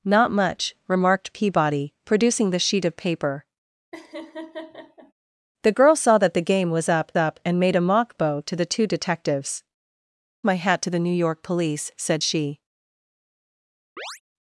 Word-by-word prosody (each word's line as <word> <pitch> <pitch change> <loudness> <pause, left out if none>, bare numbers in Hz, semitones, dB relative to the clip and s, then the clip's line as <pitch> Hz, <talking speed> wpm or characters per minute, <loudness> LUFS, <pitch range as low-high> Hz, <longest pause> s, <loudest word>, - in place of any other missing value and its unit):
"Not 210 +4 +4
much," 200 -3 -1
remarked 185 +1 +1
Peabody, 150 -8 -1
producing 230 -1 +2
the 180 -1 -1
sheet 190 +1 +1
of 165 -1 -2
paper. 155 -6 -4 2.2
The 220 - +4
girl 280 +9 +7
saw 230 -7 +5
that 190 -5 +2
the 175 +1 -2
game 190 -3 +2
was 165 -1 -2
up 160 -3 0
up 160 -3 0
and 175 0 0
made 185 +1 +2
a 180 - +3
mock 215 +7 +1
bow 150 -3 -1
to 175 +4 -7
the 175 - 0
two 220 +6 0
detectives. 165 -6 -3 0.8
"my 195 -3 +2
hat 180 -1 0
to 185 - -2
the 175 -1 -2
New 175 +1 -1
York 165 -2 -1
police," 165 -5 -3
said 160 -2 -1
she. 150 -3 -1
175 Hz, 150 wpm, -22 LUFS, 160-195 Hz, 2.2 s, girl